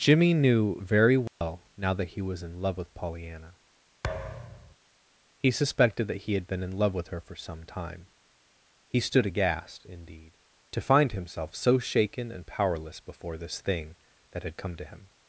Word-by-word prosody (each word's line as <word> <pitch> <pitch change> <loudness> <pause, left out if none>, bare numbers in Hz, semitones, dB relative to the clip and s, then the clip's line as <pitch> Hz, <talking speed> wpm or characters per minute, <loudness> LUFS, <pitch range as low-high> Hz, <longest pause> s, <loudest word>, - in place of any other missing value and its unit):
Jimmy 170 +4 +8
knew 115 - +4
very 110 +6 +6
well 85 -9 -4 0.2
now 95 -2 0
that 90 -2 -4
he 100 - -7
was 95 -2 -5
in 85 +1 -11
love 95 -1 -1
with 90 -1 -9
Pollyanna. 85 0 -10 1.8
He 130 - +3
suspected 125 -5 +3
that 100 +1 -6
he 105 - -1
had 95 -2 -2
been 95 -1 -4
in 90 - -6
love 100 0 +1
with 85 -1 -5
her 85 -3 -6
for 85 - -16
some 80 -1 -11
time. 85 0 -10 0.8
He 125 - +1
stood 120 -2 +3
aghast, 90 -4 -1
indeed, 80 -2 -18 0.3
to - - -3
find 135 -1 +5
himself 90 -5 -7
so 125 +1 +4
shaken 120 0 0
and 90 -4 -12
powerless 85 -4 -2
before 85 -1 -10
this 85 +1 -7
thing 80 -4 -3 0.4
that - - -8
had - - -7
come 90 -3 -8
to - - -10
him. 95 -2 -17
95 Hz, 175 wpm, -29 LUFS, 85-110 Hz, 1.8 s, Jimmy